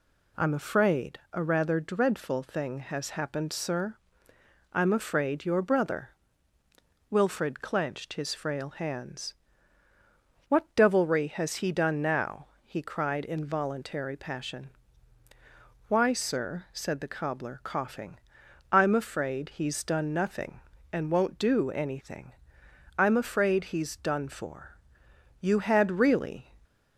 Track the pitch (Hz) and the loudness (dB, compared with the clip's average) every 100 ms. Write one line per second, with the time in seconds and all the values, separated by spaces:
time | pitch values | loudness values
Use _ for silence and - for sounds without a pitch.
0 | _ _ _ - 160 147 - 214 208 147 | _ _ _ -2 -2 -2 0 4 4 4
1 | - - _ - 160 160 156 160 160 180 | -2 -12 _ -4 0 2 2 0 -2 0
2 | 262 214 - 131 131 160 139 131 131 143 | 0 0 -2 -4 -2 -6 -4 -6 -6 -6
3 | 139 - 147 151 156 - - 175 202 - | -6 -6 -4 -4 -4 -4 -2 -2 -2 -8
4 | _ _ _ _ _ _ _ - 180 214 | _ _ _ _ _ _ _ 2 2 2
5 | - 160 139 147 175 175 185 269 208 - | 0 0 0 -2 0 0 2 0 2 -4
6 | - _ _ _ _ _ _ _ _ _ | -8 _ _ _ _ _ _ _ _ _
7 | _ 208 196 - 151 - - 202 147 - | _ 4 4 2 -4 -4 -2 0 0 -6
8 | - - 143 - 156 143 139 - 160 127 | -10 -8 -6 -4 -4 -4 -6 -6 -4 -4
9 | 131 143 - - _ _ _ _ _ _ | -8 -12 -12 -14 _ _ _ _ _ _
10 | _ _ _ _ _ 294 - - 214 190 | _ _ _ _ _ 2 2 6 6 6
11 | 165 160 147 - 160 - 190 175 160 151 | 4 2 2 -2 -4 -2 -2 2 2 2
12 | 156 156 104 53 - _ _ 175 - - | 0 0 -2 -8 -18 _ _ -8 -6 -4
13 | 143 143 147 165 147 156 143 139 127 156 | -2 -2 -4 -6 -2 -2 -2 -6 -8 -6
14 | 135 139 - 131 - 127 135 _ _ _ | -6 -8 -8 -8 -8 -12 -16 _ _ _
15 | _ _ _ - - - - - - 214 | _ _ _ -20 -20 -20 -20 -20 0 2
16 | 240 247 - 131 117 175 - - - 143 | 4 2 -2 -2 -4 -8 -10 -8 -4 -4
17 | 147 - 151 131 123 131 - 151 127 - | -6 -6 -6 -4 -8 -10 -6 -4 -4 -10
18 | 104 - _ - - - _ 190 196 226 | -14 -16 _ -20 -20 -20 _ 4 6 2
19 | - - 135 135 147 - 151 147 - 160 | 0 -2 -2 -2 -6 -4 -2 -2 -2 -2
20 | 151 156 196 - - - - - - 170 | 0 -2 -2 -4 -8 -10 -20 -20 -8 -4
21 | 156 170 185 - 214 254 131 - 143 135 | 0 2 2 2 2 4 2 -2 -4 -6
22 | - - 123 - - - - - - - | -12 -14 -14 -20 -20 -20 -20 -20 -10 2
23 | 196 226 233 - 202 190 - 165 151 - | 4 4 2 2 4 2 0 -4 -4 -4
24 | 160 147 139 - 87 73 - - _ _ | -2 -2 -4 -8 -12 -12 -20 -20 _ _
25 | - - _ _ 180 208 196 214 208 180 | -20 -20 _ _ 2 2 6 6 6 4
26 | 269 226 - - - - _ _ _ | 4 4 0 -10 -18 -20 _ _ _